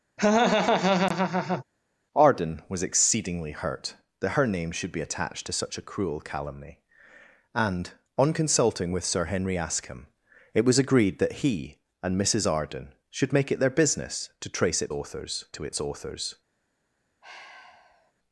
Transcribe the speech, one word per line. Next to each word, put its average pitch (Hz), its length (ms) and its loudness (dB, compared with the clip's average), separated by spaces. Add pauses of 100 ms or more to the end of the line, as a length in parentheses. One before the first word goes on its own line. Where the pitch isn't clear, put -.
(2250)
Arden 95 520 4
was 92 140 -4
exceedingly 87 720 0
hurt - 420 -6 (260)
that 95 100 -2
her 135 160 2
name 85 260 -2
should 87 200 -8
be 85 80 -4
attached - 460 -8
to - 60 -8
such - 260 -6
a - 40 -12
cruel 78 380 -4
calumny, 71 600 -10 (720)
and, 98 380 0 (260)
on 147 160 4
consulting 117 580 0
with 92 120 -2
Sir 87 220 -2
Henry 95 300 -2
Askham, 76 500 -6 (480)
it 113 120 4
was 123 120 6
agreed 123 420 4
that 95 140 2
he 90 440 -2 (240)
and 92 160 0
Missus 101 280 0
Arden 71 460 -2 (180)
should - 220 -2
make 139 200 2
it - 80 0
their 131 100 4
business - 600 0 (100)
to - 100 -12
trace - 320 0
it - 100 -6
authors 73 640 -8
to 76 100 -10
its - 160 -8
authors. 73 560 -8 (2000)